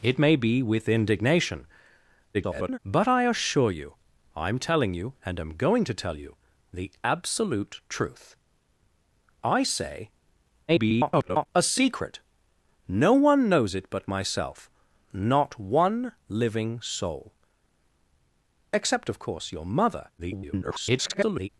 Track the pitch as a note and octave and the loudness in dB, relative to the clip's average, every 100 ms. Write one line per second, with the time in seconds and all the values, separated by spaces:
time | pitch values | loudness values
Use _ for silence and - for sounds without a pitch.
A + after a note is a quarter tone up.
0 | A#2 B2+ D3 D#3 A2+ B2 A#2 A2 - A2+ | 0 4 4 4 4 2 2 0 2 2
1 | G#2+ G2+ A#2 E3+ - D2+ - - _ _ | 4 2 4 2 0 -8 -12 -20 _ _
2 | _ _ _ G#2 F#2+ F2 F#2+ C4 G2 C#3+ | _ _ _ -4 -4 -4 -6 -6 -2 0
3 | A3 B3+ B3 A3+ - D3+ A#2 D#2+ C#2+ _ | 2 2 2 0 0 2 2 0 -10 _
4 | _ _ _ D#2 E2 B2+ - D#3+ A2 F2 | _ _ _ -6 -2 -2 0 0 0 -2
5 | G#2+ - - F2 D#2 D#2+ D3 A#3+ D#3+ G#2 | -8 -8 -8 -6 -8 -2 0 2 0 -4
6 | F#2+ D2 C#2+ _ _ _ _ F2+ F#2+ _ | -6 -8 -14 _ _ _ _ -10 -10 _
7 | A#2 D#3+ - - A3 G#2+ - - _ - | -2 -2 -4 -4 -2 -2 -4 -12 _ -6
8 | G#2 - - _ _ _ _ _ _ _ | -6 -6 -20 _ _ _ _ _ _ _
9 | _ _ _ _ A#2 A3+ C4+ - C#2+ D2 | _ _ _ _ -2 0 0 -4 -6 -8
10 | G#2+ _ _ _ _ _ - E3 A2 A2+ | -16 _ _ _ _ _ 0 2 4 4
11 | D3 D#3+ - C#3+ - F3+ - - C4 - | 4 2 2 -2 2 0 2 2 2 2
12 | - - _ _ _ _ _ _ - F#2+ | -8 -8 _ _ _ _ _ _ -4 2
13 | D#3+ C4+ D4 C#4+ A#3 E3+ G#2+ F#2+ - G2 | 4 6 6 4 4 4 2 -2 -6 -8
14 | - F#2+ F#2+ - C#2+ - - _ _ _ | -4 -4 -2 -4 -4 -8 -20 _ _ _
15 | _ G2 G#2+ C#3 C#3+ - F#2+ C#3 F#3 A3+ | _ -4 2 2 2 -6 -2 2 2 0
16 | B3 _ _ G#2+ A#2 A2 A2 A#2 - - | -8 _ _ -2 -2 0 -4 -6 -10 -6
17 | F#2 C#2+ - _ _ _ _ _ _ _ | -6 -6 -12 _ _ _ _ _ _ _
18 | _ _ _ _ _ _ _ G#3 - B3 | _ _ _ _ _ _ _ -2 0 -2
19 | - - - E2 - E2 E2+ B2+ A3+ - | -2 -6 -8 -8 -10 -10 -4 0 0 -2
20 | - _ E2+ F#2+ F#2+ G2 - - - A#2+ | -14 _ -8 -8 -6 -4 -4 -6 0 0
21 | - - A3 D#3 F#2+ | 0 0 0 0 -4